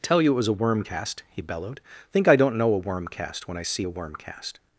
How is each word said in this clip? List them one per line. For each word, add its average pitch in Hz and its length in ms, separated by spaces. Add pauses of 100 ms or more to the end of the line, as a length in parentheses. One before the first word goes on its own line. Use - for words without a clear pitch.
"Tell 170 200
you 151 100
it 131 40
was 120 120
a 110 60
worm 110 300
cast," - 480
he - 140
bellowed. 87 380 (320)
"Think 196 160
I 151 80
don't 131 200
know 113 160
a 101 60
worm 92 300
cast - 400
when 87 80
I 85 80
see - 200
a 92 80
worm 85 260
cast?" - 440 (200)